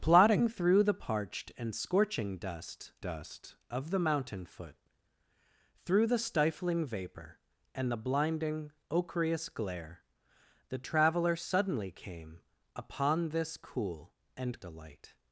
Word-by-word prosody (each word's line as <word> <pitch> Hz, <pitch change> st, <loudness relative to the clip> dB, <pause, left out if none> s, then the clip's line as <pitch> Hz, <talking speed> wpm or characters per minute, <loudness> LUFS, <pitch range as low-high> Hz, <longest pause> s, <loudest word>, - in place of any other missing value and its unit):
Plodding 200 Hz, +8 st, +8 dB
through 195 Hz, -2 st, +5 dB
the 205 Hz, 0 st, +3 dB
parched 105 Hz, -4 st, -4 dB
and 115 Hz, -4 st, -5 dB
scorching 180 Hz, -, +1 dB
dust 85 Hz, -3 st, -9 dB
dust -, -, -9 dB
of 130 Hz, +6 st, -4 dB
the 195 Hz, 0 st, +1 dB
mountain 135 Hz, -, 0 dB
foot, -, -, -14 dB, 1.0 s
through 210 Hz, +5 st, +3 dB
the 240 Hz, 0 st, +3 dB
stifling 170 Hz, -5 st, +1 dB
vapor 100 Hz, -8 st, -9 dB, 0.4 s
and 130 Hz, -2 st, -1 dB
the 120 Hz, -, -1 dB
blinding, 155 Hz, +4 st, -1 dB, 0.2 s
ochreous 165 Hz, -1 st, 0 dB
glare, 90 Hz, -5 st, -7 dB, 0.7 s
the 130 Hz, -, -4 dB
traveler 160 Hz, +5 st, +3 dB
suddenly 170 Hz, -, 0 dB
came 85 Hz, -2 st, -13 dB, 0.4 s
upon 155 Hz, +4 st, 0 dB
this 165 Hz, 0 st, -2 dB
cool 85 Hz, -7 st, -6 dB, 0.2 s
and 125 Hz, -1 st, -5 dB
delight. 80 Hz, -4 st, -15 dB
150 Hz, 120 wpm, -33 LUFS, 105-175 Hz, 1.0 s, Plodding